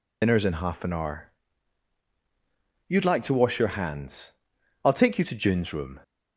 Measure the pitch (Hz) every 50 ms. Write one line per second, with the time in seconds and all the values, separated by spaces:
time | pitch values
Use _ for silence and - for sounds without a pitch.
0 | _ _ _ _ 110 113 117 107 101 98 85 80 92 87 85 - - 90 87 82
1 | 80 76 73 73 - _ _ _ _ _ _ _ _ _ _ _ _ _ _ _
2 | _ _ _ _ _ _ _ _ _ _ _ _ _ _ _ _ _ _ 175 196
3 | - 180 175 123 113 - 135 123 123 117 - - 117 101 - 104 92 78 73 71
4 | 69 67 - - - - _ _ _ _ _ _ _ _ _ _ - 135 135 -
5 | 247 247 208 - 165 - 127 107 - 101 92 90 85 - - 78 69 65 67 69
6 | - _ _ _ _ _ _